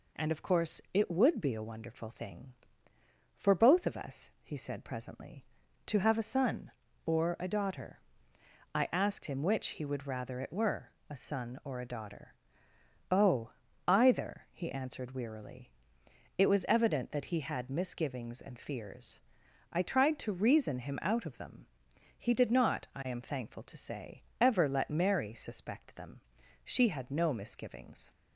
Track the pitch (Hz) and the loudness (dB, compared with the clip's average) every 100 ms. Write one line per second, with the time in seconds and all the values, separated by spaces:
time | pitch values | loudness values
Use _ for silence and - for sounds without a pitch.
0 | _ - 156 156 - 175 165 - _ 196 | _ -4 -2 -2 2 2 2 -2 _ 0
1 | 214 170 262 311 143 110 107 113 113 - | 2 4 4 4 -2 -2 -6 -8 -10 -8
2 | 110 - 104 90 131 - - _ _ _ | -10 -8 -10 -10 -16 -18 -20 _ _ _
3 | _ _ _ _ - 185 233 359 - 101 | _ _ _ _ 2 8 8 8 4 -4
4 | - - - _ - 143 - 104 - 117 | -8 -8 -10 _ -8 -6 -6 -8 -6 -6
5 | - - 107 117 - - _ _ - 208 | -6 -12 -14 -16 -20 -20 _ _ 0 2
6 | 208 220 214 262 254 117 117 _ _ _ | 4 2 0 2 2 0 -10 _ _ _
7 | - 160 170 - 185 208 196 - 101 - | 0 2 0 -2 -4 -2 -2 -4 -10 -14
8 | _ - - _ - - - 151 147 175 | _ -20 -20 _ -20 -20 -6 -2 0 2
9 | 202 - - 135 160 214 - - 143 143 | 0 0 -4 -2 2 0 -2 -4 -4 -2
10 | 135 127 127 127 - 190 220 107 120 _ | -2 -4 -4 -6 -4 -2 0 -2 -8 _
11 | _ - - 139 120 127 143 127 123 117 | _ -6 -4 -4 -6 -8 -8 -6 -6 -6
12 | 104 - - _ _ _ _ _ _ _ | -8 -12 -18 _ _ _ _ _ _ _
13 | _ 190 208 131 113 _ _ _ - 196 | _ 4 6 4 -2 _ _ _ 4 6
14 | 254 196 110 - - - 175 135 131 - | 8 6 -2 -10 -20 -8 -6 -4 -6 -6
15 | 127 131 113 110 107 - 120 _ _ _ | -6 -4 -6 -8 -10 -14 -18 _ _ _
16 | - - _ - 185 196 - 226 220 147 | -20 -20 _ 2 4 4 4 4 4 2
17 | - 151 - 165 135 139 123 143 185 - | 0 -4 -2 -4 -2 -4 -2 -2 -2 -2
18 | 147 131 117 117 - 123 - 131 104 - | -2 -2 -6 -8 -10 -12 -6 -6 -6 -4
19 | - - _ _ _ _ _ 175 180 262 | -2 -2 _ _ _ _ _ -2 0 4
20 | 285 302 - 175 220 302 240 127 127 139 | 2 2 -4 2 4 6 4 -2 -4 -4
21 | - 233 165 - 73 - - _ _ _ | 0 -2 -2 -8 -12 -12 -20 _ _ _
22 | - _ - 240 226 254 214 120 - - | -20 _ 0 4 4 4 4 0 -6 -8
23 | 131 120 - 139 117 - - - - 107 | -4 -6 -4 -6 -4 -10 -8 -6 -6 -6
24 | 90 - - _ 254 202 147 135 - 156 | -10 -14 -20 _ 2 4 2 2 0 0
25 | 185 190 107 113 - - - 101 - - | 2 0 -2 -6 -6 -8 -8 -12 -12 -16
26 | 85 123 _ _ - _ - - 240 147 | -14 -16 _ _ -20 _ -4 2 2 2
27 | 123 147 165 117 104 - 104 - - - | -4 0 0 0 -4 -8 -10 -12 -14 -12
28 | - _ _ | -12 _ _